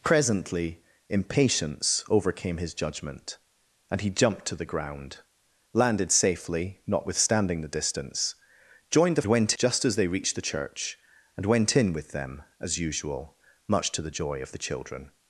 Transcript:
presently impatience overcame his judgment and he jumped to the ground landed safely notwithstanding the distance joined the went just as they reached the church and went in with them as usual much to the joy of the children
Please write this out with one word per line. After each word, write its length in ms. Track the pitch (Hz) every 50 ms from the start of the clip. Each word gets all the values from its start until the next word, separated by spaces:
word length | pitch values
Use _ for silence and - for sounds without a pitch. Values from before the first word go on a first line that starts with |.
| -
presently 760 | - 165 151 143 120 107 95 82 - 90 85 85 82 82 - _ _ _ _ _ _
impatience 920 | 101 101 95 - - 139 143 120 - - - 76 71 - - - - - - -
overcame 480 | 107 104 - 95 85 - - 95 85
his 160 | 82 87 80 -
judgment 640 | - 80 78 73 - - 73 65 - _ - - _ _ _ _ _ _ _ _ _ _ _
and 100 | 92 98
he 80 | 104 101
jumped 360 | 95 - 131 113 95 - -
to 100 | - -
the 100 | 76 82
ground 520 | - - 80 76 73 73 71 69 67 - - _ _ _ _ _ _ _ _ _ _ -
landed 380 | 113 123 120 110 95 95 85
safely 680 | - - - 98 87 - - - 85 82 87 98 98 _ _
notwithstanding 760 | - 104 78 - - - - - - 113 110 101 87 87 82
the 60 | 78
distance 680 | 76 - 78 73 - - - 69 65 - - - - - _ _ _ _ _ _ _ - - _ _
joined 260 | - 151 170 180 160
the 60 | 147 -
went 320 | 98 117 117 110 104 -
just 280 | - - 123 - - -
as 120 | 131 98
they 120 | 110 98 87
reached 280 | 90 95 - - -
the 60 | 92
church 540 | - - - 76 69 - - - - - - _ _ _ _ - _ _ _
and 80 | - 92
went 320 | 101 117 117 107 107 -
in 160 | 143 117 95
with 200 | 82 78 73 -
them 320 | - 73 67 65 67 73 - _ _ _
as 180 | - 90 80 87
usual 580 | 85 80 73 - - 76 71 65 69 - _ _ _ _ _ _ _ -
much 220 | 104 85 80 -
to 100 | - -
the 100 | 78 78
joy 320 | - - 82 73 73 67
of 100 | 65 -
the 60 | - -
children 520 | - - 73 64 64 - 64 64 67 71 _ _ _